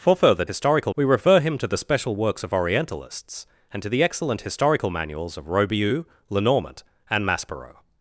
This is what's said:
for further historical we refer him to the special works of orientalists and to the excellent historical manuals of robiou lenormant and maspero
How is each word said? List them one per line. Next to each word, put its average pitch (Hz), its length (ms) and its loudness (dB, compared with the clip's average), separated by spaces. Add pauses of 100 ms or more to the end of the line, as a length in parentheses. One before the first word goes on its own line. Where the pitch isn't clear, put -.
for 185 140 6
further 98 300 4
historical 143 500 0
we 143 80 0
refer 139 360 6
him 151 200 -2
to 113 80 -4
the 95 100 -2
special 131 380 -2
works 107 260 -2
of 92 100 -6
orientalists 92 960 -4 (260)
and 104 120 -6
to 101 60 -6
the 123 120 2
excellent 151 400 -2
historical 143 480 0
manuals 80 480 -6
of 73 80 -14
robiou 104 600 0 (260)
lenormant 101 500 0 (300)
and 104 120 0
maspero 80 580 -6 (180)